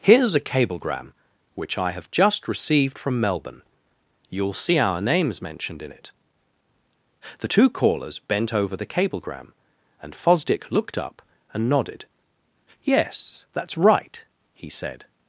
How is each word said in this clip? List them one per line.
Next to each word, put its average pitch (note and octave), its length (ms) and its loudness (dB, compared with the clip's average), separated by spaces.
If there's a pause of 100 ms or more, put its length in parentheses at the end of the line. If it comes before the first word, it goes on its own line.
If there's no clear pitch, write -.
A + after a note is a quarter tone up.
Here's A3+ 340 6
a D3 40 4
cablegram F2 720 -2 (400)
which - 240 -6
I F2+ 140 0
have F#2 180 -10
just - 380 2
received C3+ 500 0
from B2 240 -2
Melbourne D2 400 -2 (680)
you'll G2 220 -2
see E3+ 260 0
our F#2 220 2
names B2+ 400 0
mentioned D#2+ 420 -10
in D2 80 -12
it." - 200 -20 (1300)
The - 80 -6
two B3 220 6
callers D#2 520 0
bent A2 340 -2
over G2+ 220 0
the G2+ 100 -8
cablegram, D#2+ 680 -4 (500)
and D2+ 140 -14
Fosdick - 540 0
looked - 260 -4
up - 240 -8 (320)
and A2 160 -2
nodded. B2+ 380 -2 (760)
"Yes, - 680 -2
that's - 240 -8
right," - 480 2 (300)
he D#2 160 -14
said. C2 340 -8 (240)